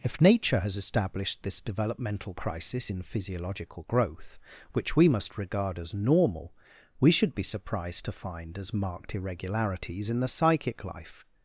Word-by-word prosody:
If 125 +2 -4
nature 195 - +6
has 100 0 -1
established 100 -1 +1
this 100 - +2
developmental 105 -2 -5
crisis 90 +7 +1
in 95 -3 -5
physiological 95 -1 -6
growth, - - -2 0.3
which - - -3
we 165 +3 +7
must 115 - 0
regard 100 -2 -4
as 85 +1 -7
normal, 110 - +1 0.5
we - - +8
should - - +4
be - - -4
surprised 85 0 0
to - - -5
find 85 -1 -11
as 95 -2 -4
marked 95 -3 -6
irregularities 95 0 -4
in 120 +1 -1
the 130 - 0
psychic 155 -6 +2
life. 95 -3 -13
100 Hz, 150 wpm, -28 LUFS, 90-115 Hz, 0.5 s, we